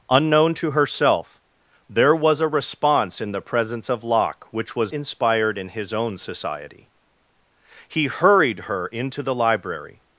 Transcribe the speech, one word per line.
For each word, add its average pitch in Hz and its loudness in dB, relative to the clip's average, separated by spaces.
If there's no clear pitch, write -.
Unknown 156 4
to 156 -4
herself, 135 0
there 127 4
was 156 2
a 160 0
response 143 0
in 104 -6
the 98 -6
presence 117 -4
of 117 -2
Locke 113 0
which 110 -6
was 113 -2
inspired 113 0
in 92 -8
his 101 -8
own 110 -4
society. 76 -10
He 156 0
hurried 160 4
her 92 -4
into 131 -6
the 131 -4
library. 98 -2